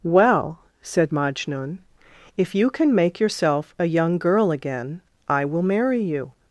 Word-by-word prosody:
"Well," 185 0 +4 0.2
said 170 -3 0
Majnun, 145 +1 -4 0.6
"if 190 0 -1
you 225 +6 +3
can 300 -5 +2
make 175 0 +2
yourself 165 -9 0
a - - +2
young 165 +1 +1
girl 180 +2 +2
again, 140 +2 -7 0.3
I 140 0 +1
will 165 +4 -2
marry 230 +5 +1
you." 145 -7 -5
170 Hz, 145 wpm, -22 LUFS, 145-195 Hz, 0.6 s, Well